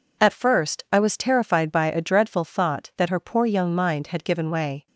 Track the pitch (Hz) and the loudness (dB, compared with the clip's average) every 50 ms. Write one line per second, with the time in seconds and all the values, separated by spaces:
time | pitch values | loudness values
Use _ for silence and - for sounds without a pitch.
0 | _ _ _ _ 214 208 - - - 247 254 185 151 147 - - - _ - 202 | _ _ _ _ 2 2 2 0 0 2 2 2 0 -2 -6 -10 -4 _ 0 2
1 | 208 214 - - - 247 262 254 - - 185 165 160 156 - 165 156 156 156 170 | 2 0 -2 -2 -2 0 0 0 2 2 0 0 0 0 0 0 0 0 -2 -4
2 | 160 - 185 202 220 214 - 180 165 - - - 180 160 143 127 - - _ - | -2 2 2 2 2 2 -2 -4 -4 -4 -2 -2 -2 -2 -2 -6 -8 -14 _ -4
3 | 185 175 185 165 _ - - 233 240 233 202 190 180 175 170 180 180 175 156 147 | -2 -2 -2 -6 _ -2 -2 0 0 0 0 0 0 0 0 0 0 0 -2 -4
4 | 147 - - 170 _ - 170 165 160 156 165 165 156 143 139 143 _ _ _ | -6 -6 -8 -6 _ -2 -2 -2 -2 -4 -2 -2 -4 -4 -6 -10 _ _ _